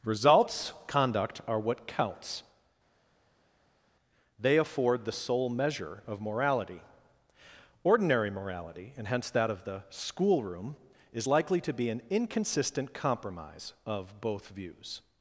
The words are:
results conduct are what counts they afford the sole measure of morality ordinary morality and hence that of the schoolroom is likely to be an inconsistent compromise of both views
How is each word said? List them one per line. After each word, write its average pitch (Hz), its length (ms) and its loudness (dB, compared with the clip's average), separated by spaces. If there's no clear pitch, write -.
results 131 680 4
conduct 117 580 0
are 110 140 0
what 113 260 -2
counts - 560 -4
they 135 200 6
afford 123 460 2
the 110 140 -4
sole 127 300 0
measure 120 600 -2
of 104 120 -6
morality 107 600 -2
ordinary 156 480 4
morality 92 640 -8
and 110 100 -10
hence 123 240 -2
that 113 180 2
of 104 160 -4
the 95 260 -8
schoolroom 131 840 0
is 117 160 -4
likely 160 360 4
to 151 120 -2
be 117 160 0
an 117 200 -4
inconsistent 196 840 0
compromise 87 800 -4
of 101 360 -8
both 104 280 -4
views 95 520 -12